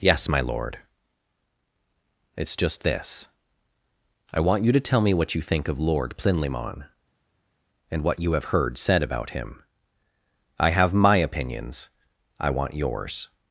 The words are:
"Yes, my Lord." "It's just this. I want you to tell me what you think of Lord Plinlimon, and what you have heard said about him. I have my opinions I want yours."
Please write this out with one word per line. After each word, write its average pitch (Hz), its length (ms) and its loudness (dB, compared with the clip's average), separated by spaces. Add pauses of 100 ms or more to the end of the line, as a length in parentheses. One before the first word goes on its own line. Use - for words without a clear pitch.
"Yes, 90 300 4
my 71 100 2
Lord." 58 380 -4 (1600)
"It's - 200 -4
just - 300 0
this. - 460 -2 (1040)
I 80 80 0
want 95 240 2
you 117 80 4
to 139 80 4
tell 131 180 2
me 104 140 4
what 82 220 0
you 80 60 0
think 78 280 -2
of 71 100 -4
Lord 76 380 0
Plinlimon, 76 720 -2 (1040)
and 78 140 -4
what 82 160 0
you 85 140 2
have 73 200 -2
heard 64 240 0
said 90 240 2
about 62 300 -4
him. - 320 -10 (960)
I 80 100 4
have 92 240 2
my 101 220 6
opinions 62 760 -4 (500)
I 71 120 0
want 67 240 -2
yours." 57 540 -4 (220)